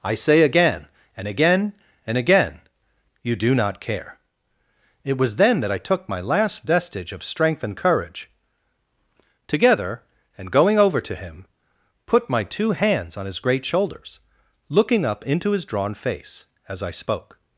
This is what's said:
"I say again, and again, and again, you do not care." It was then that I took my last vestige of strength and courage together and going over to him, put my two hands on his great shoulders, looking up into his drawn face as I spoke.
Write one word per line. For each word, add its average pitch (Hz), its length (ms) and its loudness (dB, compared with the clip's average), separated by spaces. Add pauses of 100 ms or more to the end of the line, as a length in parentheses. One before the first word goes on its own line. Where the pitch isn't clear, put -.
"I - 120 -2
say 156 260 4
again, 143 460 2 (280)
and 95 120 -6
again, 180 460 2 (340)
and 117 100 -2
again, 120 440 2 (600)
you 120 140 -2
do 117 180 0
not 104 280 0
care." - 380 -8 (840)
It 135 140 -2
was 120 200 0
then 202 240 4
that 104 120 -2
I 95 120 -6
took 185 220 -4
my 92 140 -6
last 165 420 -2
vestige 151 480 -2
of 90 120 -12
strength 160 400 -2
and 101 120 -6
courage 123 560 -2 (1160)
together 147 560 2 (340)
and 95 140 -10
going 190 280 4
over 185 220 4
to - 140 -8
him, 85 320 -14 (600)
put 233 220 0
my 117 160 0
two 220 260 -4
hands 147 460 -2
on 98 80 -8
his 95 140 -8
great 131 260 0
shoulders, - 560 -4 (480)
looking 208 360 2
up 104 200 -2
into 165 260 0
his 196 140 -2
drawn 101 300 -2
face - 500 -6 (240)
as 95 120 -8
I 92 100 -4
spoke. - 480 -8 (200)